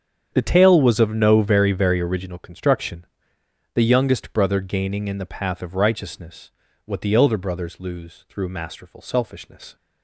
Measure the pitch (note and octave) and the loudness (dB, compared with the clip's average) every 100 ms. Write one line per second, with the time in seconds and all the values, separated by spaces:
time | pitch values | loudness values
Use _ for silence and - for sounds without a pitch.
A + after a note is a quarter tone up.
0 | _ _ _ - - F3 F#3+ F3 B2+ A2 | _ _ _ -4 2 4 6 6 4 4
1 | G#2+ A2 G#2+ A2 G#2 G2+ G2 F#2+ F#2+ F2+ | 0 2 4 4 4 2 2 2 0 0
2 | F2 F2+ F#2 F2+ - E2+ C#3+ C3 - E2+ | -2 -4 -6 -14 -16 -2 0 0 -2 -12
3 | - _ _ _ _ _ _ - A#2 B2 | -16 _ _ _ _ _ _ 0 4 4
4 | C3+ C3+ - - F#2+ G2 F#2+ G2 F#2+ G2+ | 2 -2 -2 -2 0 -2 -2 -4 -4 -4
5 | G2+ G2 F#2+ - F#2+ F2+ F2 F#2 G#2+ A2+ | -4 -6 -8 -6 -6 -6 -6 0 0 -2
6 | F2 - F2 - - _ _ _ - G2+ | -10 -14 -16 -18 -20 _ _ _ -10 -6
7 | G#2 G#2+ C3+ G#2+ F#2+ F2 E2+ - F2+ F2 | 0 2 2 0 -4 -6 -8 -8 -10 -10
8 | E2 - _ - F#2 F2+ D#2+ - F2+ - | -12 -20 _ -6 -6 -6 -10 -12 -18 -20
9 | - B2+ A#2 F2+ - F#2+ - _ _ _ | -4 -4 -4 -12 -18 -20 -20 _ _ _